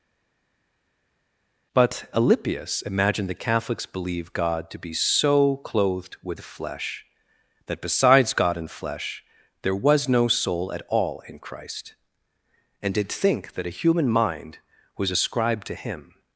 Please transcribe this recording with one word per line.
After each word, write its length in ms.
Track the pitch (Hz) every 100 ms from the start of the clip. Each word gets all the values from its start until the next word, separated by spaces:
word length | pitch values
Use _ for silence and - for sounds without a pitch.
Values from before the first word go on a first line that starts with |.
| _ _ _ _ _ _ _ _ _ _ _ _ _ _ _ _ _
But 360 | 131 123 - -
Alypius 680 | 113 123 254 113 73 78 -
imagined 480 | - 98 101 104 95
the 40 |
Catholics 520 | 90 - 113 - 117 -
believe 480 | 92 90 85 85
God 360 | - 85 82 82
to 80 | 87
be 160 | 85
so 640 | 80 - - 147 143 143 135
clothed 580 | - 110 98 92 - -
with 160 | 90 85
flesh, 680 | - - 76 71 - - - _ _ _ _ _ -
that 140 | 90
besides 520 | 80 - 127 135 117
God 240 | - 90 85
and 140 | 82
flesh, 520 | - 76 73 - - _ _ _ _
there 140 | 95 98
was 320 | 131 147 131
no 200 | 127 120
soul 440 | - 107 85 92
at 100 | 85 -
all 340 | 110 87 71 -
in 100 | 76
Christ, 560 | - 73 - - - _ _ _ _ _ _ _ _ _
and 120 | 101
did 160 | 101 101
think 440 | - 196 120 -
that 120 | - 90
a 40 |
human 380 | - 165 165 135
mind 500 | 113 107 78 76 - _ _ _ -
was 140 | 98
ascribed 560 | 90 - 120 113 110 -
to 80 |
Him. 440 | 87 127 82 71 _ _